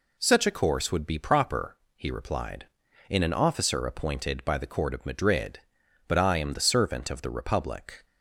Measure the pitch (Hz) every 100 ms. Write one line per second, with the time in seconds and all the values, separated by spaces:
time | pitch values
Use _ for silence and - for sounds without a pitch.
0 | _ _ - 233 - - 82 69 - 87
1 | 76 78 - 147 - 60 50 - _ _
2 | 71 58 - 64 57 50 - _ _ _
3 | - 98 85 85 160 - - 65 62 -
4 | 76 69 - 67 - 71 69 - 73 64
5 | 71 65 98 92 50 - _ _ _ _
6 | _ 85 95 85 71 69 - 123 104 65
7 | - 67 64 60 - 101 67 50 - -
8 | _ _